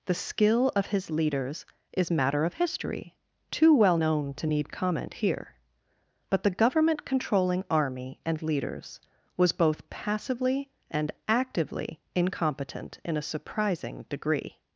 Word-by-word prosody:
The 180 - +1
skill 225 +8 +3
of 200 -1 +2
his 195 -4 -2
leaders 150 -2 -1 0.3
is 180 -3 +1
matter 145 -2 +2
of 170 - -1
history, 350 -1 -3 0.4
too 320 0 +7
well 195 -9 +6
known 155 -3 +1
to 155 - -4
need 150 -1 0
comment 180 -3 -2
here. - - -2 0.7
But 195 - +1
the 205 - +4
government 295 - +3
controlling 190 -8 +1
army 130 -4 -1
and 160 -1 -2
leaders 155 -3 -3 0.4
was 180 -1 +5
both 155 -2 +1
passively 255 +6 -2 0.2
and 150 -1 -1 0.2
actively 220 - -1 0.2
incompetent 160 -6 -2
in 165 -3 -1
a - - 0
surprising 160 - -3
degree. - - -2
175 Hz, 135 wpm, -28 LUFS, 155-215 Hz, 0.7 s, too